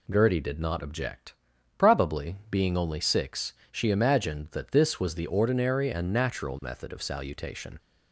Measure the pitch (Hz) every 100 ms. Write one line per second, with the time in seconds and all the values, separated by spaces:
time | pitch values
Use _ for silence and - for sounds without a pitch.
0 | - 104 110 87 71 73 82 82 73 80
1 | 62 50 - _ _ _ _ _ 202 202
2 | 85 76 73 95 - 98 95 87 85 76
3 | - 101 73 - - _ _ - 113 101
4 | 123 139 92 76 76 76 69 139 156 -
5 | 87 82 82 95 113 127 127 135 139 85
6 | 90 110 127 - 71 65 64 64 - -
7 | - 69 69 71 71 - - 73 _ _
8 | _